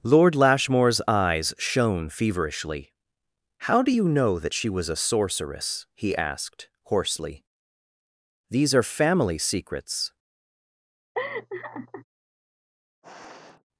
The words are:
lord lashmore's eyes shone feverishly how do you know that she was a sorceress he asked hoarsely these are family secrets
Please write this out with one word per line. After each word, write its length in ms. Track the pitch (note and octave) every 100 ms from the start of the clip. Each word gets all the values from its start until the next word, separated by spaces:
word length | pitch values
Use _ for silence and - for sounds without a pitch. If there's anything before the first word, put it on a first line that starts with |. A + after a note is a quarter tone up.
lord 300 | A2+ D3+ F3
lashmore's 640 | D3+ C3+ C3+ - B2+ B2 A2 -
eyes 460 | G#2+ F2+ E2 D#2 -
shone 500 | - C3 A#2 F2+ D#2
feverishly 840 | - A2 F2+ D#2 - D2+ D2 C#2 _ _ _ _ _ _ _ -
how 140 | A#3
do 100 | C4
you 180 | A#3+ F#3
know 320 | D3 A#2+ F2+
that 140 | D#2
she 160 | - A2+
was 220 | F#2 E2
a 120 | D#2
sorceress 840 | - A2+ G2 - D2 C#2+ - - -
he 200 | _ G#2
asked 540 | - D#2 C#2 - - - _
hoarsely 640 | - G#2 E2 - D#2 D2 _ _ _ _ _ _ _ _ _ _ _
these 240 | B2 C#3+
are 80 | C3
family 560 | - - D#3 F#3 G#2+ E2
secrets 760 | - G2 - C#2 - - - _ _ _ _ _ _ _ _ _ _ - C5+ C5+ - F#4 - C#4+ A#3+ - - _ _ _ _ _ _ _ _ _ - - - - - _ _